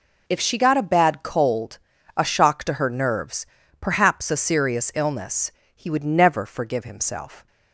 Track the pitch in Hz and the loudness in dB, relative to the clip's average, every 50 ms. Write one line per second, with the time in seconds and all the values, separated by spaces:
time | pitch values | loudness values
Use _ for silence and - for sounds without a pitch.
0 | _ _ _ _ _ _ 180 - - - - 208 247 254 269 277 208 165 180 170 | _ _ _ _ _ _ -4 -4 -2 -4 0 2 2 4 4 2 2 2 4 4
1 | 165 160 151 - - - - 165 147 131 113 113 113 110 - - _ _ _ _ | 4 4 2 0 -14 -4 2 2 2 4 2 0 -4 -8 -14 -20 _ _ _ _
2 | _ _ _ - 160 - - - 170 147 151 - - 175 143 131 147 127 120 127 | _ _ _ -2 -2 -2 4 4 4 4 4 0 -6 -6 -4 -2 -2 -2 -2 -2
3 | 135 127 113 98 82 120 - - - _ _ _ _ _ _ _ - 202 170 185 | -2 -2 -2 -2 -6 -8 -10 -12 -12 _ _ _ _ _ _ _ -6 -6 0 2
4 | 208 185 - _ - - 160 143 - - 165 151 139 131 120 117 113 - - 151 | 2 2 2 _ -6 -6 -4 -4 -2 0 0 0 2 0 -2 -4 -4 -4 -4 -2
5 | 147 151 143 117 95 113 - - - - _ _ _ _ _ _ - 175 156 151 | -2 -2 -4 -6 -8 -8 -6 -6 -6 -8 _ _ _ _ _ _ -6 -4 -4 -2
6 | 147 151 156 165 180 175 147 107 98 - - - 120 113 127 123 107 123 101 92 | -2 0 4 6 4 4 4 0 -8 -8 -8 -10 -6 -4 -6 -6 -6 -8 -10 -8
7 | - - - 80 71 - - - _ _ _ _ _ _ | -8 -6 -6 -8 -10 -12 -18 -20 _ _ _ _ _ _